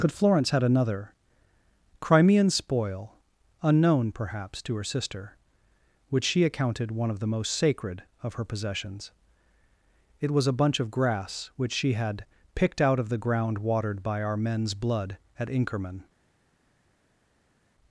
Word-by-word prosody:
Could 170 -3 +3
Florence 195 -7 +4
had 140 -3 +2
another 120 -5 +1 0.9
Crimean 190 +5 +7
spoil, 110 - -2 0.5
unknown, 155 -6 +4
perhaps, 105 -3 -8
to 120 - -4
her 105 - -6
sister, 100 -4 -6 0.7
which 135 -2 +1
she 180 -1 +4
accounted 125 -7 -1
one 115 +1 -2
of 105 - -7
the 110 - -4
most 110 -1 -2
sacred 110 - 0 0.2
of 120 -3 -6
her 115 - -5
possessions. 100 -2 -7 1.1
It 145 0 -2
was 145 -2 +2
a - - +4
bunch 145 +3 +2
of 125 -5 -2
grass 115 -5 -2
which 125 -4 -3
she 135 +1 +1
had 105 -2 -4 0.3
"picked 180 -3 +1
out 135 -2 +5
of 125 -4 -2
the 120 - -2
ground 115 -1 -1
watered 110 -2 -2
by 105 +1 -3
our 105 0 -2
men's 110 0 -2
blood 100 -2 -3 0.2
at 120 0 -6
Inkerman." 95 -7 -3
115 Hz, 145 wpm, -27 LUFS, 105-135 Hz, 1.1 s, Crimean